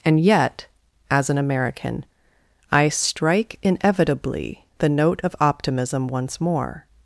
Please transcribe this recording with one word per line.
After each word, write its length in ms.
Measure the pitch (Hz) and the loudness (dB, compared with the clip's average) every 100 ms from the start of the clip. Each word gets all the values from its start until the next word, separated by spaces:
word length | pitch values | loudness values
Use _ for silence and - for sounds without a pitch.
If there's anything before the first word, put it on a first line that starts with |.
And 160 | 165 156 | 4 4
yet, 460 | 175 202 131 - - _ _ _ _ | 4 4 2 -4 -20 _ _ _ _
as 200 | 143 139 | 0 0
an 80 | 143 | -2
American, 680 | 139 131 123 - 123 120 - _ _ _ _ _ _ | 0 0 -2 -4 -8 -8 -12 _ _ _ _ _ _
I 180 | 143 147 | 2 2
strike 680 | - - - 160 190 226 - | 0 -4 -2 0 0 -2 -2
inevitably 1040 | 196 180 196 190 160 139 135 - 62 - _ _ | -2 2 2 2 0 0 -4 -6 -8 -12 _ _
the 100 | 156 | 0
note 320 | 147 156 180 | 2 2 2
of 120 | 180 - | -4 0
optimism 680 | 151 - - 131 127 135 131 | 0 0 -4 -4 -2 -4 -4
once 340 | 127 127 - | -4 -6 -4
more. 460 | 170 160 127 151 _ _ | -2 -2 -4 -10 _ _